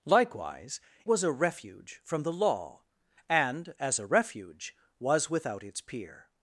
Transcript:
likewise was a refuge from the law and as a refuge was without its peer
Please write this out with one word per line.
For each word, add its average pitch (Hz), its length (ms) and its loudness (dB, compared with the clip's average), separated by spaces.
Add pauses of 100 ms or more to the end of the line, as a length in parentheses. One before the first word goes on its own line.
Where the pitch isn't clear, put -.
likewise 107 760 2 (240)
was 214 180 4
a 165 80 4
refuge 117 720 -4
from 156 180 -4
the 165 100 -2
law 147 520 -2 (440)
and 160 520 0
as 135 200 -2
a 104 60 -8
refuge 101 720 -2 (220)
was 143 320 2
without 131 340 -4
its 101 180 -10
peer 92 460 -12 (140)